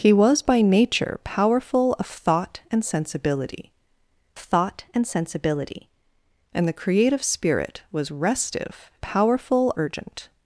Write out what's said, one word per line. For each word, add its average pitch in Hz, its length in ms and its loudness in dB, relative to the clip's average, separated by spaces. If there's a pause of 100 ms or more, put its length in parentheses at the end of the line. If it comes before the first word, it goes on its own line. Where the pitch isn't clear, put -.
He 208 120 6
was 220 280 6
by 240 220 4
nature 202 600 2
powerful 254 760 0
of - 80 -4
thought - 540 -2 (100)
and 226 120 0
sensibility 147 880 -4 (640)
thought - 600 -2
and 240 120 0
sensibility, 156 840 -4 (640)
and 170 160 0
the - 20 -2
creative 220 520 0
spirit - 580 -2 (100)
was 151 200 -6
restive - 880 -6
powerful 247 760 0
urgent. - 520 -8 (180)